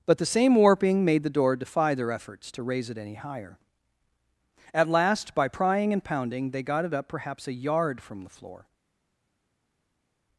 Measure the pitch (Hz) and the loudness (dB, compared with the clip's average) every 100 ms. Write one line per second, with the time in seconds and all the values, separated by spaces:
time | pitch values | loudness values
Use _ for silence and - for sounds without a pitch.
0 | - 160 165 226 262 240 208 196 190 190 | 2 0 2 4 6 8 8 6 4 2
1 | 180 156 151 143 131 131 131 170 156 135 | 2 2 0 2 2 0 -2 0 0 0
2 | 117 113 - 101 - - 120 127 117 110 | -4 -6 -10 -18 -16 -8 -4 -4 -6 -10
3 | 104 104 147 135 95 92 _ _ _ _ | -10 -12 -10 -12 -12 -20 _ _ _ _
4 | _ _ _ _ _ _ - 156 160 165 | _ _ _ _ _ _ -4 0 2 4
5 | 180 214 - - 135 - 185 196 208 196 | 2 0 -2 -2 -2 0 0 2 0 -2
6 | - 147 123 127 135 135 135 151 175 143 | -2 -4 -2 -4 -4 -6 -4 -4 -2 -4
7 | 135 151 143 139 - 123 139 160 160 120 | -6 -10 -8 -10 -10 -6 -2 0 -2 -4
8 | - 104 90 - 95 90 - _ _ _ | -12 -14 -16 -18 -18 -18 -20 _ _ _
9 | _ _ _ _ _ _ _ _ _ _ | _ _ _ _ _ _ _ _ _ _
10 | _ _ _ | _ _ _